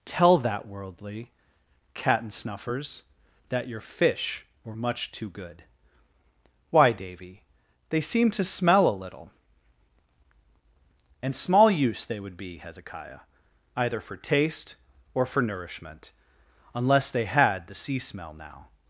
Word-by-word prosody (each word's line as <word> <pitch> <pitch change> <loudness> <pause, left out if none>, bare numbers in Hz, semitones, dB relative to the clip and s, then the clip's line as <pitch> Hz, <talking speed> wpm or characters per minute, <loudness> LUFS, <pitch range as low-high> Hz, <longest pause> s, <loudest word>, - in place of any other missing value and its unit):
"Tell 180 0 +5
that 115 -4 -4
worldly 100 +3 -12 0.6
'Cat 115 - +1
and 110 -3 -11
Snuffers' 120 +8 -7 0.5
that 125 0 -3
your 115 -3 -10
fish - - -1 0.2
were 110 -1 -13
much 120 +2 -4
too 110 - -8
good 90 -2 -15 1.1
why, 125 - +7
Davy, 95 -1 -12 0.5
they 160 - +1
seem 230 +10 +3
to 205 -2 -2
smell 185 +1 +5
a 100 - -2
little!" 95 -1 -15 1.9
"And 130 +2 -4
small 200 +9 +6
use 140 - 0
they 110 -3 -7
would 100 -3 -13
be, 90 -3 -12
Hezekiah, - - -15 0.5
either - - -1
for - - -13
taste 150 +2 0 0.4
or 130 - +1
for 130 +2 -1
nourishment, 85 -7 -8 0.6
unless 135 +3 +3
they 120 -4 -1
had 100 - +2
the 100 - -15
sea 135 +6 -1
smell 85 -10 -5
now. 75 0 -19
115 Hz, 130 wpm, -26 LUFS, 95-140 Hz, 1.9 s, why